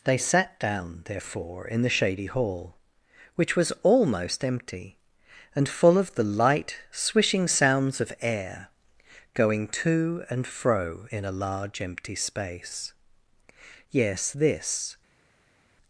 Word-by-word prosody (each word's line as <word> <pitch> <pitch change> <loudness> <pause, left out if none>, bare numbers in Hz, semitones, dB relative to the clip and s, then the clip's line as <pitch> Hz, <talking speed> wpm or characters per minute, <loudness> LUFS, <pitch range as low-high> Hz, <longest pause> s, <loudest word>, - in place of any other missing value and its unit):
They 130 -1 +3
sat 150 +10 +2
down, 90 -5 -4
therefore, 90 +2 -9
in 115 +1 -1
the 125 - +2
shady 100 -3 +1
hall, 95 -6 -4 0.6
which 170 -2 +1
was 175 -3 +3
almost 240 - +4
empty, 120 -8 -6 0.6
and 140 -2 +2
full 170 +5 +7
of 195 -2 0
the 120 - +1
light 115 - +2
swishing 205 -4 +3
sounds 135 -3 +4
of 115 - -3
air 105 -6 -4 0.6
going 105 -1 +2
to 165 - 0
and 125 +1 -3
fro 95 -6 -2
in 105 -5 -6
a 95 - -5
large 100 +2 -5
empty 90 -3 -9
space. 90 -4 -5 1.0
Yes, 105 -10 +1
this 150 0 -1
115 Hz, 120 wpm, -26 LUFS, 95-140 Hz, 1.0 s, full